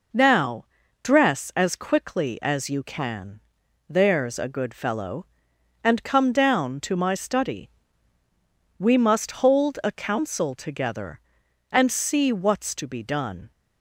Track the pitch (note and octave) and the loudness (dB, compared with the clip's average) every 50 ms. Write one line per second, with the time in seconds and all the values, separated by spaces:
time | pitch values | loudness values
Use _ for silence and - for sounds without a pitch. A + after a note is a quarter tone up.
0 | _ _ - A3 C4 C#4 B3+ F#3 C#3+ B2 A#2+ A2 - _ _ _ _ _ _ _ | _ _ 2 4 6 6 6 4 2 0 -4 -8 -12 _ _ _ _ _ _ _
1 | _ - C4 D4+ C#4 F3 C#3 - - - _ E3+ F#3 F3 - _ - - D4 D4+ | _ 4 4 6 6 4 2 0 -6 -4 _ 0 0 0 0 _ -2 0 0 0
2 | _ - - F#3+ D#3 B2+ G#2+ - - C#3 D3 C#3 - - C#3+ C#3 C3 - - - | _ -2 -4 -4 -2 -2 -4 -4 -4 -2 -2 -2 -4 -4 -6 -6 -6 -6 -8 -6
3 | C#3 A#2+ A2+ G2+ F#2 G2+ G2+ G#2+ _ _ _ _ _ _ _ _ _ _ D3+ F3+ | -4 -4 -6 -8 -10 -12 -16 -18 _ _ _ _ _ _ _ _ _ _ 2 4
4 | G3 G#3 F3+ D3+ B2+ A#2+ A#2 - F2 B2+ C3+ C#3 B2+ A#2+ - - - B2+ A2+ A2 | 4 4 4 2 0 -4 -4 -6 -6 -6 -4 -4 -6 -6 -6 -4 -4 -2 -2 -2
5 | G2 F2+ G2+ D#3 - _ _ _ _ _ _ _ _ _ _ _ - A3+ A#3 A#3 | -4 -6 -6 -8 -10 _ _ _ _ _ _ _ _ _ _ _ 0 0 0 0
6 | _ - - C4+ C4+ B3+ A#3 C#4 C4+ C4+ B3+ F#3 C#3 B2 C3 C#3 - - F#3+ F3+ | _ 0 2 2 2 4 2 4 4 4 4 2 0 -2 -6 -8 -4 -4 -2 0
7 | F3+ F#3 F#3+ F#3 - - - B3+ C4+ - A#2 F#2+ - - _ _ _ _ _ _ | 0 -2 -2 -4 -4 -2 -2 -2 -2 -2 -6 -10 -12 -20 _ _ _ _ _ _
8 | _ _ _ _ _ _ _ _ _ _ _ _ _ _ _ _ F3 A3+ B3+ B3+ | _ _ _ _ _ _ _ _ _ _ _ _ _ _ _ _ 2 4 4 6
9 | A#3 G#3+ G#3+ A3 - - - - - C4 C4+ C#4 C#4+ D4 C4+ - - G#3 - - | 6 4 4 2 0 -8 -6 2 4 4 6 6 2 0 -4 -4 -6 -6 -6 -6
10 | - - G3+ B3 D#4 - - - F3 C#3+ B2+ - - D#3+ C#3+ - C3 A#2+ A2 A2+ | -6 -4 -2 -2 -2 -4 -4 -4 -4 -4 -4 -8 -10 -10 -6 -4 -4 -4 -4 -6
11 | G2+ E2+ D2+ - _ _ _ _ _ _ _ _ _ _ - B3+ B3+ B3 - - | -10 -10 -12 -16 _ _ _ _ _ _ _ _ _ _ 2 2 2 2 0 -4
12 | - - - D4 C#4+ C4+ A#3 F#3 F3 G#3 G3+ - - - - - D#3 C3 C3 A#2+ | -4 -2 0 0 2 0 0 2 2 0 0 0 -4 -10 -10 -10 -10 -10 -10 -10
13 | G#2+ A2 C#3+ D3 C3+ A2 F#2 F2 G#2 - _ _ _ _ _ _ | -6 -4 -4 -4 -4 -4 -8 -10 -14 -18 _ _ _ _ _ _